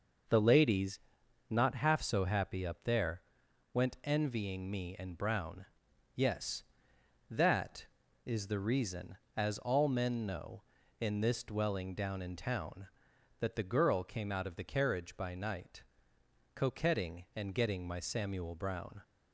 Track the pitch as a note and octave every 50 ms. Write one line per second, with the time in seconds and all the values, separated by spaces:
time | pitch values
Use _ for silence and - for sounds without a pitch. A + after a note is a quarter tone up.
0 | _ _ _ _ _ - A#2 A2 G#2 A2 B2 D3+ D#3 B2+ G2+ F#2+ G2 G2 - -
1 | - - _ _ _ _ _ _ _ _ A2+ A#2 B2 C3 - G#2+ B2 D#3 D#3 -
2 | - - - G2+ F#2+ F2+ G#2+ G2+ F#2+ - - F#2 F#2 F2 E2 _ _ A#2 A#2+ A2+
3 | F#2 D#2+ E2+ F2 _ _ _ _ _ _ _ _ _ _ _ B2 B2+ B2+ - -
4 | - C#3 D3 D3+ D3+ C#3 A#2 A2+ G2+ G2 F#2+ F#2 F#2+ F#2+ G#2 G2 F2+ F2 F#2+ -
5 | F#2 F#2 F2 E2 G2+ G#2+ A2+ G2+ E2 D#2+ - - F#2 - _ _ _ _ _ _
6 | _ _ _ - C3+ A#2+ - - - - - - - _ _ _ _ _ _ _
7 | _ _ _ _ _ _ A#2 A2+ E3 F3+ C3+ G2 F#2 - - - - - _ _
8 | _ _ _ _ _ B2+ A#2 A2 G2 F#2+ G#2+ G2+ G2 A2 B2+ C#3 A#2+ F#2 F#2 F2
9 | F2+ G2 G2 - _ _ _ A2 G#2 G#2+ G2+ - - A#2+ B2+ C#3+ D3+ C#3+ C3 B2
10 | B2 B2 A#2+ A#2 A2+ G2+ F#2 D#2+ E2 - G#2 G#2 _ _ _ _ _ _ _ _
11 | A#2 G#2 G#2 G#2 G#2+ A#2 A#2+ - - - G#2 G#2+ G#2+ G#2+ G2 F#2+ F#2 F#2 F#2 G2
12 | G2 G2 G2 F#2+ F#2 F2+ F2+ - - B2 B2+ G#2 D#2+ - - G2 F#2+ - _ _
13 | _ _ _ _ _ _ _ _ A#2 A2 - A2+ G2 F#2+ A2 C3+ E3+ D#3 G#2+ F#2
14 | F#2 - - A#2 G#2+ G2+ G2+ F#2+ F#2 F#2+ F2 - E2+ - - C#3 C#3 C3 G#2 F2+
15 | E2 - - - G2 F2+ F2+ F2+ G2 A2 G2 E2+ - - - - - _ _ _
16 | _ _ _ _ _ _ _ _ _ _ _ - C#3+ C3 - - D#3 E3+ D#3+ A#2
17 | F#2 E2 E2 F2 F2 _ _ A2 G#2 G2+ F#2+ B2 A#2 G#2+ G2 F2+ F2+ F2 F2 F2+
18 | - - - A#2+ G#2 G2 G2 F#2 E2+ E2+ E2+ E2 G2 F#2+ F#2 F2 F2 - - G2
19 | - _ _ _ _ _